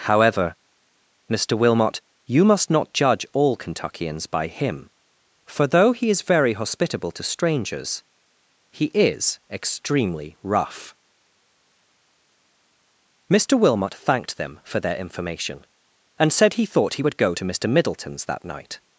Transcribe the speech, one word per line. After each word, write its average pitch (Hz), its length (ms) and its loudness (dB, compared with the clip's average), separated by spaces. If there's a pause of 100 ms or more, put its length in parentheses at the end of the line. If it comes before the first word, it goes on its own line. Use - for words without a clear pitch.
However, 107 500 2 (720)
Mister 113 260 -2
Wilmot, 113 460 2 (240)
you 135 180 4
must 208 280 4
not 156 200 2
judge 127 320 0 (100)
all 135 240 2
Kentuckians 80 720 -8
by 80 200 -4
him, 82 420 -6 (560)
for 147 220 0
though 185 240 6
he 233 180 -2
is 202 120 0
very 143 320 2
hospitable 104 580 -4
to - 120 -12
strangers, 131 760 -4 (720)
he 151 140 -2
is - 540 0 (100)
extremely 92 920 -4
rough." - 540 -4 (2250)
Mister 220 300 4
Wilmot 113 360 2
thanked - 440 -2
them 73 260 -10
for - 160 -4
their 87 160 -4
information 87 680 -10 (520)
and 156 140 2
said 214 220 4
he 226 120 0
thought 107 280 0
he - 80 -6
would 147 180 -2
go 95 160 2
to 87 140 -6
Mister 92 240 -4
Middleton's 85 560 -2
that - 180 -8
night. 76 380 -14 (180)